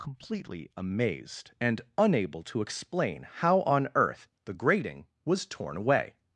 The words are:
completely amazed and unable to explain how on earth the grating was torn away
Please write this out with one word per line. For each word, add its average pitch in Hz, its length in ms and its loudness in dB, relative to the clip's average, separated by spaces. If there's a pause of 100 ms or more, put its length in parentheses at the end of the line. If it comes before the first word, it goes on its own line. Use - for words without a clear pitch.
completely 139 720 -10
amazed 95 760 -4 (100)
and 117 180 2 (160)
unable 104 460 2
to 107 220 -4
explain 123 640 -4
how 175 400 2
on 139 340 4
earth 87 320 0 (160)
the 101 80 -8
grating 98 560 0 (180)
was 180 220 0
torn 76 280 -8
away 107 380 2 (220)